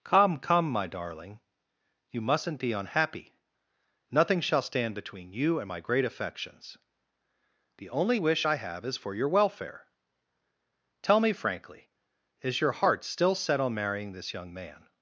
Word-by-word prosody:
"Come, 195 Hz, -4 st, +6 dB
come, 170 Hz, +3 st, +3 dB
my 105 Hz, -7 st, -1 dB
darling, 85 Hz, +3 st, -10 dB, 0.7 s
you 120 Hz, -, -6 dB
mustn't 150 Hz, +5 st, 0 dB
be 125 Hz, -2 st, -1 dB
unhappy. 100 Hz, -5 st, -1 dB, 0.8 s
Nothing 170 Hz, +6 st, +4 dB
shall 150 Hz, -3 st, +2 dB
stand 120 Hz, -4 st, -2 dB
between 95 Hz, -3 st, -12 dB
you 155 Hz, +8 st, +1 dB
and 100 Hz, -, -8 dB
my 90 Hz, -2 st, -7 dB
great 120 Hz, +9 st, +1 dB
affections. 120 Hz, -, -7 dB, 1.0 s
The -, -, -14 dB
only 185 Hz, -, +2 dB
wish 160 Hz, -3 st, +2 dB
I 155 Hz, 0 st, +3 dB
have 85 Hz, -, -8 dB
is 130 Hz, 0 st, -2 dB
for 100 Hz, -, -8 dB
your 125 Hz, +7 st, 0 dB
welfare. 200 Hz, +3 st, +1 dB, 1.1 s
Tell 205 Hz, +2 st, +6 dB
me 225 Hz, -1 st, +4 dB
frankly, -, -, -6 dB, 0.5 s
is 130 Hz, -1 st, -1 dB
your 150 Hz, -3 st, +3 dB
heart 190 Hz, +8 st, +2 dB
still 180 Hz, +2 st, +2 dB
set 165 Hz, -7 st, 0 dB
on 130 Hz, -3 st, 0 dB
marrying 100 Hz, -1 st, -3 dB
this 95 Hz, -1 st, -8 dB
young 90 Hz, -1 st, -11 dB
man?" 90 Hz, -4 st, -14 dB
130 Hz, 155 wpm, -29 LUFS, 100-165 Hz, 1.1 s, Come